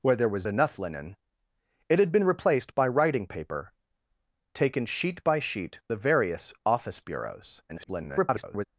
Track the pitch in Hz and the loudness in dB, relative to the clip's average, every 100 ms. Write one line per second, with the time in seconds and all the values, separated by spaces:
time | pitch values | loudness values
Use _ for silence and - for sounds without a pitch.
0 | 131 120 117 101 92 101 151 - 92 76 | 2 4 2 0 -2 2 0 0 -8 -6
1 | 76 98 _ _ _ _ _ _ _ 170 | -10 -16 _ _ _ _ _ _ _ 2
2 | 196 208 185 - 190 135 - - 131 127 | 4 4 2 2 2 2 0 0 2 4
3 | 160 135 95 87 78 73 - _ _ _ | 2 0 -4 -10 -8 -8 -10 _ _ _
4 | _ _ _ _ _ - 139 135 117 - | _ _ _ _ _ 0 0 0 -4 -2
5 | 180 175 - 156 - 107 85 - _ 110 | -4 0 0 0 -2 -6 -8 -12 _ -2
6 | 131 151 95 82 - - 107 120 107 - | 2 2 2 -2 -8 -4 0 0 -2 -12
7 | - 69 57 - - - _ 82 - 90 | -8 -8 -8 -12 -16 -20 _ -14 -8 -8
8 | 76 73 131 110 - 101 101 | -4 -2 0 -2 -4 -8 -8